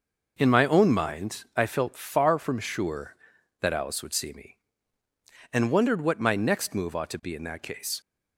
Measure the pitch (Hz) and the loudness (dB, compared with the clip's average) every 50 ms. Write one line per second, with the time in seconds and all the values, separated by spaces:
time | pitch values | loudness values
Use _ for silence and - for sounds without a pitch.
0 | _ _ _ _ _ _ _ - 143 127 123 120 139 139 151 180 214 185 117 95 | _ _ _ _ _ _ _ 2 4 6 6 6 6 6 6 6 6 6 4 4
1 | 80 76 76 78 95 110 - - - _ _ - 117 110 - 143 127 120 - - | 2 -2 -4 -6 -8 -8 -8 -10 -14 _ _ -2 -2 0 0 -2 -2 -2 -4 -14
2 | - - - 147 139 156 165 151 - - 131 113 - - - - 98 82 76 71 | -16 -2 0 2 2 2 2 0 -2 -4 -4 -4 -6 -6 -4 -2 -2 -2 -4 -6
3 | 71 - - _ - _ _ _ _ _ _ _ - 87 80 73 67 69 - - | -10 -14 -18 _ -20 _ _ _ _ _ _ _ -2 -2 -2 -2 -4 -6 -8 -10
4 | - 71 - - - 76 71 71 - - _ _ _ _ _ _ _ _ _ _ | -8 -6 -6 -6 -6 -6 -12 -16 -20 -20 _ _ _ _ _ _ _ _ _ _
5 | _ _ _ _ _ _ _ - - _ - 120 117 117 139 196 240 254 240 175 | _ _ _ _ _ _ _ -20 -16 _ 0 0 2 4 4 2 2 2 0 0
6 | 147 160 165 - 113 113 107 101 104 147 202 - - - - 101 90 85 82 85 | 0 -2 -2 2 2 0 2 2 0 0 0 -2 -4 -4 -4 -4 -4 -2 -4 -6
7 | 80 - - 82 - 92 80 76 80 85 80 - - - - - - - - - | -6 -6 -8 -10 -8 -8 -8 -8 -8 -10 -10 -12 -12 -14 -14 -10 -8 -8 -8 -8
8 | _ _ _ _ _ _ _ | _ _ _ _ _ _ _